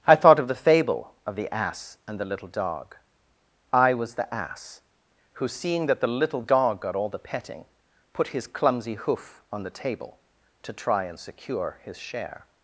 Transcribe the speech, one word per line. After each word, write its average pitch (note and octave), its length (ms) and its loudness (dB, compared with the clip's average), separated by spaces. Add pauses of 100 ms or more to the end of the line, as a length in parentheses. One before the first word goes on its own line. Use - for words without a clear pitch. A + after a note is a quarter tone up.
I D#3+ 80 12
thought D#3 240 8
of B2+ 80 -4
the B2+ 160 -6
fable D3 500 2 (140)
of G#2 80 -8
the G#2 180 -6
ass G2+ 440 -6 (100)
and G#2+ 120 -10
the G2 60 -4
little F#2+ 220 -8
dog; F2 480 -6 (760)
I B2+ 220 6
was A#2 220 -6
the - 180 -4
ass, - 480 -10 (520)
who, C3 140 -4
seeing E3+ 380 -2
that C#3 160 2
the A#2+ 180 -2
little D3 220 -2
dog B2 400 2
got F#2 160 -6
all G2+ 140 -2
the G2+ 160 -10
petting, - 400 -10 (480)
put D#3+ 140 0
his B2+ 200 -6
clumsy A#2+ 460 0
hoof - 480 -6 (100)
on G#2 120 -6
the - 140 -10
table - 420 -8 (420)
to - 100 -14
try G2+ 320 -2
and F2 160 -10
secure - 640 -8
his - 140 -12
share. - 500 -12 (160)